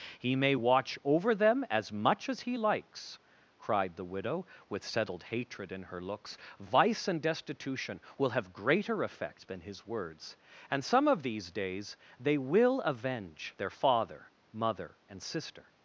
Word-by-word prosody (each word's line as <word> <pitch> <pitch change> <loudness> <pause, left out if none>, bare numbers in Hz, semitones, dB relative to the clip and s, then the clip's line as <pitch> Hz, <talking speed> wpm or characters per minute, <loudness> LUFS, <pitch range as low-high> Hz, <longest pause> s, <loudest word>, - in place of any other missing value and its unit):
"He 125 +2 +1
may 135 +1 +5
watch 130 +1 +3
over 170 +12 +4
them 220 +6 +5
as 110 -1 0
much 110 - +2
as 260 - -3
he 245 +1 -3
likes," 215 -4 -2 0.4
cried 95 -4 -1
the 95 - -8
widow, 95 - -4 0.2
with - - -6
settled - - -2
hatred 110 -5 -6
in 95 0 -8
her 90 0 -10
looks, 100 +4 -9 0.2
"vice 210 - +4
and 165 -6 -1
destitution 150 -4 -3 0.2
will 135 -1 +3
have 115 -7 -2
greater 210 - +2
effect - - -7
than 95 -2 -10
his 95 +1 -13
words, 80 -9 -8 0.3
and 140 0 0
some 265 +5 +5
of 270 - +5
these 110 -8 -5
days 95 +3 -5 0.2
they 145 +4 +3
will 225 - +4
avenge 120 - -4
their - - -4
father, - - +1 0.2
mother, 110 0 -3
and - - -16
sister!" - - -8
130 Hz, 160 wpm, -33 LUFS, -, 0.4 s, may